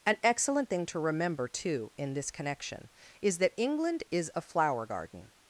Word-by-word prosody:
An 215 Hz, +1 st, +6 dB
excellent 255 Hz, +3 st, +4 dB
thing 175 Hz, -3 st, 0 dB
to 165 Hz, -, -4 dB
remember, 160 Hz, -4 st, 0 dB
too, 135 Hz, -, -3 dB
in 140 Hz, -1 st, -4 dB
this 140 Hz, -1 st, -3 dB
connection, 145 Hz, -4 st, -6 dB, 0.3 s
is 200 Hz, -4 st, +3 dB
that 185 Hz, 0 st, +4 dB
England 310 Hz, +7 st, +1 dB
is 170 Hz, -1 st, 0 dB
a 165 Hz, -, -2 dB
flower 155 Hz, -, +1 dB
garden. 110 Hz, -, -9 dB
170 Hz, 175 wpm, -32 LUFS, 145-215 Hz, 0.3 s, An